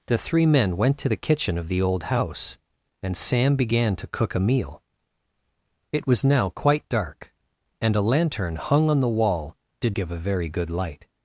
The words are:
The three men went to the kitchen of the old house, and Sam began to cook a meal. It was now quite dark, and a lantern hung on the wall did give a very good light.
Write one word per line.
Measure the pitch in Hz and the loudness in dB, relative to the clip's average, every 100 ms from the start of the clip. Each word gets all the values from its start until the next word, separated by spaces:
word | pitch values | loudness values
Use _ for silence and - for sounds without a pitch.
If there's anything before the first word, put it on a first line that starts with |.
| - | -2
The | 120 | -2
three | - 165 | 0 2
men | 160 147 101 90 | 4 4 2 2
went | 123 143 | 0 0
to | 127 | -2
the | 107 | -4
kitchen | - 90 - 85 | 0 0 0 -2
of | 82 | -2
the | 92 | 0
old | 92 92 | 0 -2
house, | - 123 98 - - - _ _ _ _ | -2 -2 -2 -6 -10 -12 _ _ _ _
and | 95 90 | -4 0
Sam | - 123 131 | 2 4 2
began | 139 117 117 117 95 | 2 2 2 0 -2
to | - | -6
cook | - 110 | -4 -2
a | 92 | 0
meal. | 98 131 73 - _ _ _ _ _ _ _ _ _ _ _ | 2 0 -2 -12 _ _ _ _ _ _ _ _ _ _ _
It | 151 135 | -4 0
was | 123 | 2
now | 135 139 95 | 4 2 0
quite | - 143 151 _ | 0 0 0 _
dark, | 113 82 - - _ _ _ _ _ | -4 -4 -10 -20 _ _ _ _ _
and | 113 | 0
a | 104 | 2
lantern | 104 139 170 - 90 82 | 2 2 0 -2 -4 -6
hung | - 147 156 | 0 2 4
on | 147 | 2
the | 123 | 0
wall | 110 110 85 76 - _ _ | 0 0 0 -6 -14 _ _
did | 120 | -2
give | 101 85 | -2 -4
a | 85 | -4
very | 90 95 85 | -2 -2 -2
good | 82 82 | -4 -4
light. | 85 87 76 - _ | -2 -4 -8 -20 _